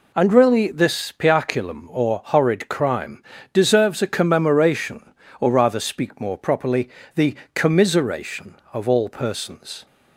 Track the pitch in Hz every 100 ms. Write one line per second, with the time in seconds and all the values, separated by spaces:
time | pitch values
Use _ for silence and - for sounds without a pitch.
0 | _ - 190 233 254 233 202 151 165 -
1 | - - 160 160 - 127 90 78 82 127
2 | 117 107 - 151 127 110 - - 143 120
3 | 76 71 - - - 190 180 214 214 165
4 | 190 - 175 165 160 147 165 147 - 76
5 | _ _ - - 127 123 120 107 - -
6 | 127 - 104 92 - 135 131 127 123 -
7 | - - 151 - - - 160 160 202 170
8 | 127 80 - - - - _ 120 107 123
9 | 104 - 120 101 - - - - - _
10 | _